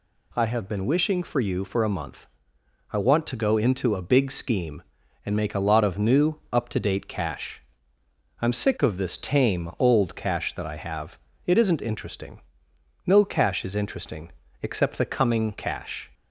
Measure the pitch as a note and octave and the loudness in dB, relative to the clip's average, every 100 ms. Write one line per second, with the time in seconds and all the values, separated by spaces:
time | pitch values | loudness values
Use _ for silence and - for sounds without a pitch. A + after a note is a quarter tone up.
0 | _ _ _ - A2 A#2+ G2 G2+ F#2+ F3 | _ _ _ -2 0 -2 -4 -4 0 0
1 | - F3+ E3+ - G#2 F#2 G2 A#2+ A2 F#2 | 0 -2 -2 -2 0 -2 -2 0 0 -2
2 | C#2+ - - _ _ _ _ _ _ G#2+ | -6 -12 -20 _ _ _ _ _ _ 0
3 | G2+ D#3 D#3+ A2+ G#2+ A2 A#2+ C3 B2 F#2+ | 4 2 0 -2 2 2 2 2 0 0
4 | F2+ C3 C#3 - - G#2 E2 D2+ - _ | 4 2 2 -6 -2 -2 -2 -10 -16 _
5 | _ _ - G#2 G#2+ G2+ G2 A2 G#2 F2+ | _ _ -2 0 0 0 4 4 4 2
6 | G#2+ C#3 D3+ D3+ _ A#2+ - A#2 G2+ G2 | 2 4 2 -2 _ -2 0 -2 0 -2
7 | - - E2 D2+ - - _ _ _ _ | -4 -6 -6 -6 -12 -14 _ _ _ _
8 | _ _ _ _ A#2+ A#2+ C#4 - B2 F#2 | _ _ _ _ -2 2 0 2 0 0
9 | F#2 - - D3 B2 F2 E2 - B2 A#2 | -4 -4 0 2 4 0 -4 0 4 4
10 | F#2 - G2 E2+ - - D#2 D#2 E2+ D#2+ | 2 -2 -4 -2 -4 -8 -8 -8 -8 -8
11 | D2+ - _ _ - F3+ G3+ D#3+ A2+ G#2+ | -8 -14 _ _ 0 2 4 0 -2 -6
12 | - - - - - _ _ _ _ _ | -8 -12 -12 -14 -20 _ _ _ _ _
13 | - G3+ G3+ - G#2+ F#2+ F#2+ G2+ G2+ - | 4 4 4 2 0 0 -4 -2 -2 -6
14 | - D#2+ E2+ - _ _ - - C3+ - | -10 -10 -12 -18 _ _ -8 0 -2 0
15 | B2+ - A#2+ A#2 A2 - - C#2 - - | -4 0 0 2 -2 -4 -6 -6 -8 -14
16 | - _ _ | -14 _ _